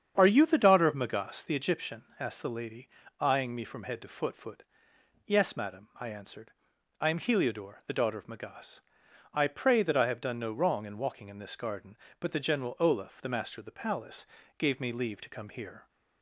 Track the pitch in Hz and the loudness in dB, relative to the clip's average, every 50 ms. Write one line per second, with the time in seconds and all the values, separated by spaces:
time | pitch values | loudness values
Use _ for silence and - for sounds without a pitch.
0 | _ _ _ - 185 202 208 262 320 - - 240 214 196 190 180 170 156 - 139 | _ _ _ 8 8 8 10 8 6 6 4 6 8 8 8 10 6 4 2 0
1 | 127 117 - 101 95 - - - - - 151 135 - - 170 - - - - 113 | -2 0 0 -2 -2 -2 -6 -6 -4 -2 -2 -2 0 0 0 0 -2 -10 -10 -12
2 | - _ - - 135 117 - - - 135 117 117 117 113 110 117 127 _ - - | -16 _ -10 -6 -4 -4 -2 -2 -2 -4 -4 -4 -6 -8 -10 -14 -18 _ -20 -20
3 | - - _ _ 147 143 135 139 131 120 120 120 110 - - 120 101 127 123 110 | -20 -20 _ _ 2 4 4 4 2 -2 -4 -6 -6 -6 -8 -10 -6 -8 -8 -8
4 | - 101 - - 165 123 - - - 113 101 - - _ _ _ _ _ _ _ | -8 -16 -6 -4 -4 -4 -4 -6 -12 -12 -12 -12 -20 _ _ _ _ _ _ _
5 | _ _ _ _ _ - 202 208 196 - - 135 107 98 92 95 104 _ _ - | _ _ _ _ _ 2 2 2 2 2 0 -4 -4 -6 -6 -12 -20 _ _ -10
6 | 123 117 107 104 98 - - 113 113 - _ _ _ _ _ _ _ _ _ _ | -8 -8 -8 -8 -10 -12 -12 -12 -16 -20 _ _ _ _ _ _ _ _ _ _
7 | 151 156 160 170 - - 240 202 156 120 104 107 98 98 104 - _ - 131 135 | -2 -2 -2 0 0 0 2 4 2 2 0 -2 -10 -12 -14 -16 _ -6 0 0
8 | 120 110 107 104 - - 113 104 - 101 - - - - - - _ _ _ _ | 0 0 0 -4 -10 -10 -12 -10 -12 -12 -12 -14 -14 -14 -14 -16 _ _ _ _
9 | _ _ - - - - - 151 147 143 - - - 262 247 226 196 165 147 139 | _ _ -20 -20 -20 -6 0 0 0 0 -2 0 2 4 4 4 4 4 4 4
10 | 117 123 123 117 - 127 120 120 117 113 107 117 170 180 139 104 107 104 104 104 | 4 2 0 -2 -4 -4 -4 -2 -4 -4 0 2 2 2 2 0 -4 -8 -6 -4
11 | 113 117 - - 110 101 101 101 104 - - - 123 113 104 95 - 95 104 _ | -4 -6 -6 -8 -16 -14 -12 -12 -8 -8 -6 -4 -4 -4 -4 -6 -10 -16 -20 _
12 | - - - _ - 175 - 151 135 - 151 139 127 120 - - 165 170 139 104 | -20 -20 -12 _ -6 -4 -4 -2 0 0 0 0 -2 -6 -2 2 4 4 4 2
13 | 95 - - - - 127 127 113 107 - - - 107 - _ - - 226 196 127 | -2 -10 -14 -10 -6 -4 -4 -2 -4 -6 -8 -10 -14 -14 _ -8 -4 -4 -4 -4
14 | 107 - - - - _ - - - _ _ _ 160 143 131 - 135 123 117 120 | -6 -10 -12 -12 -12 _ -20 -20 -20 _ _ _ 0 0 0 0 -4 -4 -2 -2
15 | 127 113 104 - - - - 123 104 - - 127 107 - - - - _ _ _ | -4 -4 -4 -8 -12 -14 -12 -12 -12 -12 -12 -12 -12 -12 -14 -18 -20 _ _ _
16 | _ _ _ _ | _ _ _ _